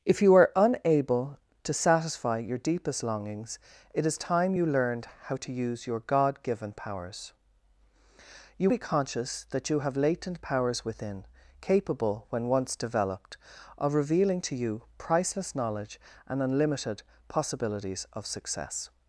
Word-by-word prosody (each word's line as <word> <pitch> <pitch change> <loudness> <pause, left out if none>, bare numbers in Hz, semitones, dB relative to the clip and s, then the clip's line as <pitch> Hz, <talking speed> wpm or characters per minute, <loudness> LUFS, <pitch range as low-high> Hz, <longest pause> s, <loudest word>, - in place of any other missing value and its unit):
If 190 - +4
you 195 -2 +9
are 185 - +10
unable 145 - +3 0.3
to 155 - -2
satisfy 160 -8 +2
your 120 +2 -4
deepest 155 +1 -2
longings 110 0 -5 0.3
it 155 - 0
is 160 0 +1
time 180 +3 +1
you 175 -2 +2
learned 125 -5 +1 0.2
how 135 - -4
to 130 - -8
use 120 -1 -4
your 115 -2 -3
God 140 +2 +2
given 110 -4 -4
powers. 100 -2 -10 1.2
You 190 +2 +3
be 240 - +4
conscious 135 -8 -2
that 135 +3 -2
you 150 - +3
have 140 -1 -3
latent 165 +4 0
powers 125 -4 -1
within 105 -3 -8 0.4
capable 115 - 0
when 120 0 -2
once 130 0 +2
developed 100 -5 -3 0.4
of 145 +1 0
revealing 180 +6 +3
to 145 -6 -4
you 115 -2 -4 0.2
priceless 180 +2 0
knowledge 105 -5 -5 0.3
and 135 +1 -2
unlimited 130 -5 0 0.3
possibilities 105 - -3
of - - -9
success. - - -5
130 Hz, 140 wpm, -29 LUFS, 115-160 Hz, 1.2 s, are